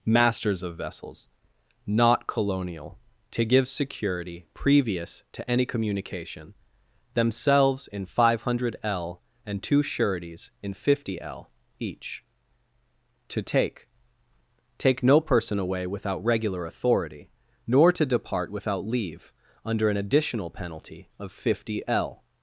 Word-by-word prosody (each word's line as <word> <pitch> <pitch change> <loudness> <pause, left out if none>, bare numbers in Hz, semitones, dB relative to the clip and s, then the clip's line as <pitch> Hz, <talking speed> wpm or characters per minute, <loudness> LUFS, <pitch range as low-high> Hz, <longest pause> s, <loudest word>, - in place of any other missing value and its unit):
Masters 110 -4 +3
of 85 -2 -6
vessels, 60 - -6 0.6
not 120 +3 +4
colonial, 95 -7 -3 0.3
to 115 - 0
give 130 +3 +5
security 90 - -3
previous 120 -12 +2
to - - -9
any 125 +1 +3
communication, 105 -5 -5 0.6
themselves 135 +4 +3
in 100 -2 -6
five 115 +3 +3
hundred 120 -1 -1
L. 90 -4 -4 0.2
and 100 -2 -5
two 145 +5 +3
sureties 85 - -3
in 100 -1 -5
fifty 140 - 0
L. - - -11 0.3
each, - - -7 1.0
to - - -3
take - - -1 0.9
take 130 -1 +2
no 135 +4 +8
person 120 -9 +1
away 95 -1 -2
without 100 0 -4
regular 110 -6 0
authority, 80 - -1 0.4
nor 145 +9 +8
to 170 -3 +1
depart 115 - -2
without 100 -1 -3
leave, 110 -8 -4 0.3
under 110 -1 +2
an 105 - 0
additional 100 - +1
penalty 85 -3 -11
of - - -10
fifty - - -2
L. - - -1
110 Hz, 120 wpm, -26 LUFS, 95-125 Hz, 1.0 s, no